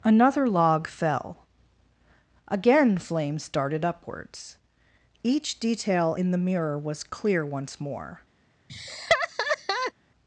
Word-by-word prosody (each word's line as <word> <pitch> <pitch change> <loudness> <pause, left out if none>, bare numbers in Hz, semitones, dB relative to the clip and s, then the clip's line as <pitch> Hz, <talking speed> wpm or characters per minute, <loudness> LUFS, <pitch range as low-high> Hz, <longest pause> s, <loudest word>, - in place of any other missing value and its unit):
Another 250 +5 +6
log 165 -4 +3
fell. - - -4 1.0
Again 240 +3 +5
flames 155 -3 -4
darted 155 +4 -2
upwards. 170 0 -8 0.7
Each 285 +6 -1
detail 205 -8 0
in 180 +2 -1
the 180 - +1
mirror 175 -5 -1
was 150 0 -7
clear 190 -7 -1
once 140 -1 -8
more. 145 -2 -10
175 Hz, 95 wpm, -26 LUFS, 155-220 Hz, 1.0 s, Another